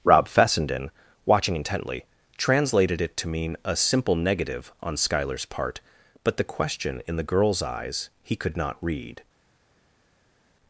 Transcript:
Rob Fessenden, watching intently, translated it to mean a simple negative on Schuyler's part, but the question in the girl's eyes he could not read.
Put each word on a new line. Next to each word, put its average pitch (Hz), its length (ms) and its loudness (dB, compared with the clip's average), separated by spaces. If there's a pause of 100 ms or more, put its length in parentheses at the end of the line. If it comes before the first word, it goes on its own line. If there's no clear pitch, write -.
Rob 80 240 8
Fessenden, 69 600 2 (380)
watching 101 280 4
intently, 71 500 -6 (320)
translated 110 640 2
it - 160 -4
to 87 100 -6
mean 80 380 -4
a 90 100 -2
simple 127 400 2
negative 82 560 -2 (100)
on 82 140 -4
Schuyler's 69 500 -2
part, - 360 -6 (420)
but - 140 0
the - 60 -2
question - 640 -4
in 82 100 -2
the 80 60 -2
girl's 95 380 2
eyes 62 480 -6 (140)
he - 140 -4
could 82 180 -4
not 76 260 -2
read. 65 420 -4 (1500)